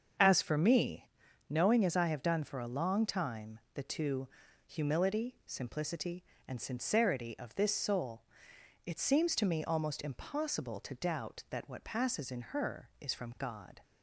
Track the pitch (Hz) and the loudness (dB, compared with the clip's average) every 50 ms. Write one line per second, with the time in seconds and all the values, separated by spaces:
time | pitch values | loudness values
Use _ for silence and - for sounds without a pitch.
0 | _ _ _ - 196 190 185 - - - 160 147 160 208 262 226 147 101 78 - | _ _ _ 6 8 8 8 6 4 2 2 4 6 6 6 6 4 0 -4 -10
1 | - _ _ _ - - _ _ _ _ 147 156 175 208 240 240 202 175 - 185 | -14 _ _ _ -20 -20 _ _ _ _ 2 4 4 6 6 6 4 4 2 2
2 | 175 165 156 135 - 175 165 160 143 - - 131 120 120 123 135 165 185 190 214 | 2 2 0 0 2 2 2 2 0 -2 -4 -4 -4 -4 -2 -2 0 2 2 2
3 | 226 - - 196 165 131 117 110 107 110 110 110 _ _ _ - 135 - - - | 0 0 0 0 0 0 -2 -6 -8 -10 -12 -14 _ _ _ -8 -8 -6 -4 -2
4 | 156 143 139 131 131 - - - - - _ _ _ _ - - 151 147 151 165 | 0 0 0 0 -2 -6 -12 -20 -20 -20 _ _ _ _ -4 -2 0 2 4 4
5 | 185 196 202 220 233 254 - _ _ - - - 135 120 - 151 151 - 175 160 | 2 2 2 0 -2 -4 -8 _ _ -12 -8 -6 -6 -4 -4 -4 -4 -4 -4 -4
6 | - 175 170 180 _ _ _ _ _ - 127 120 - - 127 120 - - - 233 | -4 -6 -6 -6 _ _ _ _ _ -8 -8 -6 -4 -6 -6 -6 -2 2 2 4
7 | 233 202 147 120 120 117 - - 117 113 - - 208 208 - - - - 202 185 | 4 4 2 0 -4 -8 -8 -10 -12 -8 0 0 0 2 0 -2 0 2 2 2
8 | 135 120 113 - _ _ _ - - - - - - - _ _ _ 170 170 - | 0 -2 -6 -12 _ _ _ -20 -20 -20 -20 -20 -20 -20 _ _ _ -8 -6 -4
9 | - - 269 302 330 339 - - 214 190 170 156 151 - 165 156 156 151 147 - | 2 4 4 4 4 2 2 2 2 2 2 0 0 0 0 0 0 -2 -4 -4
10 | - 143 131 - - - - 294 311 294 - - 131 123 107 98 - - 127 - | -6 -6 -6 -8 -10 -6 -4 -2 -2 -2 -4 -4 -4 -4 -6 -8 -8 -10 -8 -4
11 | - 175 165 139 113 - - - - _ - 120 - - 131 - _ - - 220 | -2 -2 -2 -2 -6 -8 -10 -12 -10 _ -8 -8 -6 -8 -12 -12 _ -6 -4 -2
12 | 254 254 - - 131 - 127 120 120 - - 285 233 131 107 110 - - _ _ | -2 -2 -2 -4 -6 -6 -6 -8 -8 -6 -4 -2 -2 -2 -4 -8 -14 -18 _ _
13 | - - - - 123 117 117 - 139 123 113 104 92 - - - - _ _ _ | -8 -8 -6 -6 -8 -10 -8 -6 -6 -6 -6 -8 -14 -16 -18 -20 -20 _ _ _